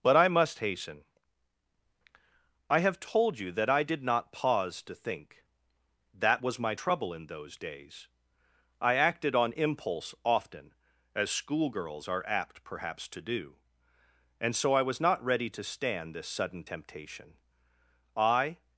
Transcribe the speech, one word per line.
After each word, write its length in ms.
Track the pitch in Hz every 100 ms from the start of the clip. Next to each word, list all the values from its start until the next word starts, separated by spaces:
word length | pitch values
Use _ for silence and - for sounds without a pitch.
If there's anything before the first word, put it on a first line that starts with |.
But 140 | 123 147
I 100 | 180
must 320 | 170 156 -
hasten. 440 | 107 90 - 73 _ _ _ _ _ _ _ _ _ _ _ _ _ _ _ _ _
I 100 | 156
have 200 | 190 180
told 380 | - 220 233 127
you 140 | 92
that 180 | 87 113
I 140 | 143
did 180 | 151 160
not 300 | 127 117 -
pause 500 | - 131 113 92 -
to 120 | -
think; 500 | 90 120 82 76 - _ _ _ _ _ _ _
that 320 | 95 107 117
was 160 | 123 120
my 200 | 113
trouble 400 | 107 - 175 101
in 140 | 82 78
those 280 | 78 73 -
days: 520 | 85 71 71 - - _ _ _ _ _ _ _
I 180 | 120 127
acted 380 | 160 - 147
on 200 | 123 117
impulse 600 | 117 156 147 - 123 - -
often, 520 | 120 113 - 80 71 _ _ _ _
as 160 | 107 101
schoolgirls 800 | - - 151 151 107 82 76 85
are 140 | 92 -
apt 360 | 104 - -
perhaps 460 | - 87 87 80 -
to 140 | 92
do, 340 | 82 120 71 - _ _ _ _ _ _ _ _
and 160 | 117
so 200 | 120 143
I 80 | 135
was 180 | 131 123
not 240 | 165 170
ready 240 | 123 123 120
to 140 | -
stand 520 | 98 - 131 95 80
this 140 | 80 -
sudden 360 | - 92 92
temptation. 720 | 78 85 78 80 76 - 107 - _ _ _ _ _ _ _ -
I 420 | 110 120 143 170 _